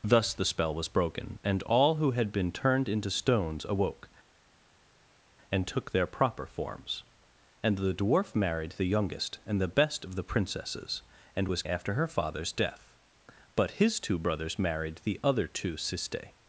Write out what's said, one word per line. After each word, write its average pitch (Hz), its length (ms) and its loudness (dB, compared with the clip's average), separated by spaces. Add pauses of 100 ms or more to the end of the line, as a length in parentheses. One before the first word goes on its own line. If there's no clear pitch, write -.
Thus 113 300 6
the 95 120 0
spell 80 280 0
was 82 140 -4
broken, - 560 0
and 98 200 2
all 139 320 4
who 151 160 2
had 117 200 0
been 92 200 0
turned 131 380 2
into 101 220 0
stones 85 540 0
awoke, 98 440 -2 (1400)
and 95 140 2
took - 260 -4
their 92 140 2
proper 110 400 -2
forms. - 580 -8 (600)
And 104 140 2
the 95 160 0
dwarf 113 420 0
married 82 360 0
the 95 140 -2
youngest 101 600 -2
and 104 140 0
the 92 80 2
best 147 360 0
of 92 120 -8
the 92 80 -4
princesses, - 760 -4 (340)
and 95 120 0
was 92 220 -2
after 87 280 -2
her 156 140 0
father's 78 440 -4
death; - 440 -4 (600)
but - 160 2
his 220 280 2
two 92 180 0
brothers 80 400 -2
married 80 460 -2
the 101 180 -2
other 127 240 2
two 82 300 -4
siste - 560 -6 (180)